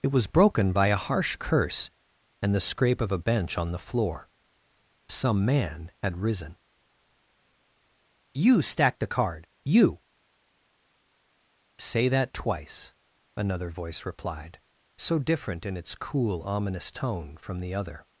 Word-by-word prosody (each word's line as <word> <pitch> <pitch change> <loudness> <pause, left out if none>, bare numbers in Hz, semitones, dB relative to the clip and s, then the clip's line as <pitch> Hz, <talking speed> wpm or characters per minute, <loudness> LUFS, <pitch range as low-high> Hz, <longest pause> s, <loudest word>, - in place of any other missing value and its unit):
It 135 - +1
was 130 -7 +3
broken 155 - +5
by 100 +1 +4
a 105 - +4
harsh 95 - 0
curse - - 0 0.5
and 100 0 +1
the - - +2
scrape 125 +6 +4
of 110 -4 -2
a 95 - +1
bench 100 0 -1
on 85 -1 -2
the 90 - -5
floor. 110 -4 -3 0.8
Some 110 -6 +2
man 90 - -1
had 95 -3 -3
risen. 90 -5 -3 1.8
"You 195 - +5
stacked - - +3
the - - -2
card, 80 +1 -2 0.2
you!" - - +5 1.8
"Say 115 +2 +2
that 130 0 +1
twice," 85 -10 -4 0.4
another 95 -4 -3
voice 85 -1 -6
replied, 80 0 -9 0.4
so 165 -1 +4
different 145 - -3
in 95 -2 -5
its 85 0 -1
cool, 115 - -2
ominous 100 -2 -3
tone 85 - -6
from 90 0 -9
the 90 +1 -6
other. 100 -4 -7
100 Hz, 135 wpm, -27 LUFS, 85-120 Hz, 1.8 s, broken